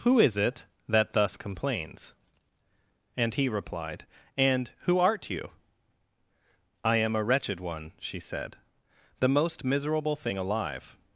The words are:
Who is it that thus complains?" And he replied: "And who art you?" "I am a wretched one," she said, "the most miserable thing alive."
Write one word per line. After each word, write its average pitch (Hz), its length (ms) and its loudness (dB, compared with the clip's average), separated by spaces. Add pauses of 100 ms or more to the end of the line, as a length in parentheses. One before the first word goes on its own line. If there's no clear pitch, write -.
Who 254 160 6
is 127 160 6
it 104 300 0 (240)
that 110 240 4
thus 104 240 2
complains?" 101 760 -6 (1000)
And 117 200 0
he 139 120 0
replied: 87 600 -6 (280)
"And 131 360 0 (140)
who 180 120 2
art 190 320 0
you?" - 220 -6 (1300)
"I 113 120 4
am 110 200 2
a 107 80 2
wretched 110 360 0
one," 80 400 -6
she - 200 -8
said, 69 380 -8 (600)
"the 131 100 4
most 147 340 0
miserable 147 520 0
thing 101 240 -4
alive." 92 580 -4 (180)